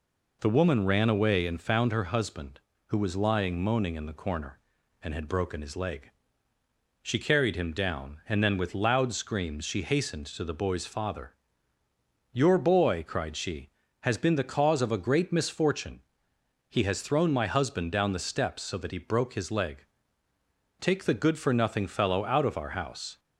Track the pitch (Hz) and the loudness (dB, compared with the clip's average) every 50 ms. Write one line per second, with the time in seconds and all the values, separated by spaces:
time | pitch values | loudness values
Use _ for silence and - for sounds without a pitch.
0 | _ _ _ _ _ _ _ _ - 110 107 139 170 175 143 110 98 95 98 101 | _ _ _ _ _ _ _ _ 0 4 4 6 6 6 4 4 4 4 4 4
1 | 110 117 110 98 107 107 101 90 87 87 85 82 - - 110 113 120 120 110 110 | 4 4 4 4 4 4 4 2 2 0 -4 -4 -2 0 2 2 2 2 0 -2
2 | 98 80 - 117 104 - - 78 71 67 69 - _ _ _ _ _ _ - 107 | -2 0 -2 -2 -2 -2 -6 -10 -12 -12 -14 -20 _ _ _ _ _ _ -2 -2
3 | 104 92 85 98 104 107 110 107 98 92 87 85 92 107 117 117 101 87 80 78 | 0 -2 -2 0 0 2 2 2 0 0 -2 -2 0 0 0 0 0 -2 -4 -6
4 | 78 76 76 - - 101 90 82 73 69 - _ _ _ _ _ _ _ _ _ | -8 -8 -10 -6 -4 -4 -4 -2 -4 -8 -14 _ _ _ _ _ _ _ _ _
5 | - 90 76 80 78 76 92 92 90 - - 78 78 73 - 90 92 90 76 - | -8 -6 -6 -6 -4 -2 0 -2 0 -2 -4 -10 -10 -8 -8 -6 -6 -6 -6 -8
6 | - - _ _ _ _ _ _ _ _ _ _ _ _ _ _ _ _ _ _ | -12 -20 _ _ _ _ _ _ _ _ _ _ _ _ _ _ _ _ _ _
7 | _ - - 110 - - 151 147 135 110 87 90 87 85 80 - 98 92 80 67 | _ -4 -4 -4 2 2 2 4 4 2 0 -2 -4 -4 -2 -2 -2 -2 -2 -4
8 | 69 69 73 80 _ - 110 101 107 104 101 92 90 82 - 98 101 113 123 135 | -8 -12 -14 -16 _ -2 0 2 4 2 2 2 -2 -2 -2 0 0 2 2 2
9 | 131 123 98 - - - 117 101 90 80 73 73 78 - - 104 82 - 143 147 | 0 0 -4 -8 -6 -4 -4 -4 -2 -4 -6 -8 -8 -4 -4 -4 -2 0 -2 -2
10 | 131 - - 76 73 - - - 95 80 82 78 101 95 92 87 - - - 110 | -2 -4 -8 -10 -10 -10 -8 -8 -6 -6 -4 -4 -2 -2 -2 -4 -6 -6 -6 -4
11 | 107 104 85 73 65 - _ _ _ _ _ _ _ _ _ _ _ _ _ _ | -4 -4 -6 -8 -12 -14 _ _ _ _ _ _ _ _ _ _ _ _ _ _
12 | _ _ _ _ _ _ - 120 143 175 185 180 131 165 185 185 165 123 92 85 | _ _ _ _ _ _ 0 4 4 6 4 4 4 4 4 6 4 4 2 0
13 | 80 - - 90 80 78 76 - - 98 82 71 67 _ _ _ _ _ _ _ | -4 -4 -4 -4 -4 -4 -6 -6 -6 -6 -6 -8 -10 _ _ _ _ _ _ _
14 | - 123 117 - - 165 165 139 127 - - 147 143 151 160 135 123 107 113 98 | -2 -2 0 2 2 2 2 2 0 -2 0 2 2 2 4 2 0 0 -2 -2
15 | 87 110 135 165 180 - 170 165 135 - - - 160 147 135 - - - 60 - | 0 2 2 2 2 0 -2 -2 -2 -4 -2 0 0 0 0 -2 -8 -10 -12 -14
16 | _ _ _ _ _ _ _ _ _ _ _ _ _ _ - 127 101 98 95 - | _ _ _ _ _ _ _ _ _ _ _ _ _ _ 0 2 2 2 0 -2
17 | - - 143 151 175 170 143 127 113 95 - 139 143 117 - 95 85 85 101 101 | -2 0 2 2 4 4 2 2 0 2 2 2 0 2 -2 -4 -2 0 0 0
18 | 101 101 95 87 - - - - 127 95 - - - - - 95 87 87 92 87 | 2 2 0 -2 -4 -4 -2 -2 -2 -2 -4 -8 -10 -8 -8 -6 -6 -6 -8 -8
19 | - _ 110 117 127 127 - 107 90 - 107 107 92 78 71 - - _ _ _ | -4 _ 0 0 0 0 -4 -8 -6 -4 -2 -2 -2 -4 -6 -14 -20 _ _ _
20 | _ _ _ _ _ _ _ _ _ _ _ _ _ _ _ _ - 175 190 190 | _ _ _ _ _ _ _ _ _ _ _ _ _ _ _ _ 0 0 0 2
21 | - - 139 107 - 156 160 - - 143 123 117 117 107 - 110 101 90 - - | 0 0 0 4 2 2 2 2 0 2 4 4 2 2 2 -2 -2 -2 0 2
22 | 104 95 92 95 104 107 123 147 147 113 - - 76 73 76 95 82 65 60 - | 2 4 4 0 0 2 2 2 2 2 -2 -2 -8 -6 -6 -6 -6 -6 -10 -12
23 | - - - _ _ _ _ | -14 -14 -14 _ _ _ _